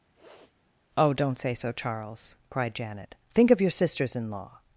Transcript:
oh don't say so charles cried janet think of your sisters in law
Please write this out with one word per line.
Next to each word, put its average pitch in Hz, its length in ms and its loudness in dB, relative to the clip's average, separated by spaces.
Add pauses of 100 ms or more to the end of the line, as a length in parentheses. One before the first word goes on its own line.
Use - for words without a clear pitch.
(960)
oh 147 200 4
don't 135 240 -2
say 123 160 -4
so 117 160 -4
charles 110 680 -8 (140)
cried 120 240 -4
janet 107 400 -10 (180)
think 233 160 6
of 196 140 6
your 180 80 2
sisters - 440 0
in 113 140 -6
law 98 300 -12 (180)